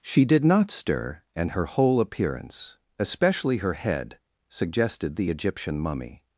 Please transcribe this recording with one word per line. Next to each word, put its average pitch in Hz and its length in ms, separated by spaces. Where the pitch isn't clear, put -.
She - 240
did 147 180
not 202 280
stir, 65 500
and 85 160
her 87 140
whole 131 340
appearance, - 760
especially 131 600
her 92 160
head, 71 440
suggested 85 680
the 92 140
Egyptian 78 500
mummy. 71 440